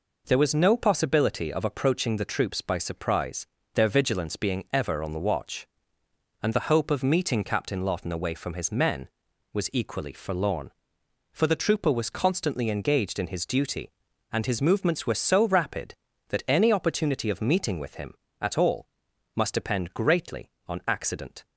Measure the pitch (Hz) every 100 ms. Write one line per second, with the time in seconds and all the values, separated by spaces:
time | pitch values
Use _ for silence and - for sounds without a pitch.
0 | _ _ - 131 143 151 180 240 220 180
1 | 139 156 123 - 80 87 104 - 135 127
2 | 117 107 104 - 110 - - 90 - -
3 | - 98 67 - - _ _ - 110 123
4 | 135 95 82 - 101 95 - 135 123 78
5 | 78 78 95 82 - - - _ _ _
6 | _ _ _ _ 110 120 - 156 151 139
7 | 131 165 185 113 - 107 - 95 95 87
8 | 90 82 85 82 90 87 85 113 160 73
9 | 65 _ _ _ _ 104 - - - -
10 | 73 - - 92 101 82 69 _ _ _
11 | _ _ _ - 156 160 - 214 165 120
12 | 113 - 185 180 151 123 113 104 98 147
13 | 101 - 87 90 - 127 143 - 60 _
14 | _ _ _ 113 113 117 143 196 175 156
15 | - - - 190 220 185 143 82 - -
16 | _ _ _ 104 - 151 226 202 165 -
17 | 151 139 110 92 113 185 - 87 69 -
18 | 71 - _ _ 104 - 170 62 - _
19 | _ _ _ - 107 - - 101 87 -
20 | 117 175 - 64 - _ - 90 - 104
21 | - 78 67 - _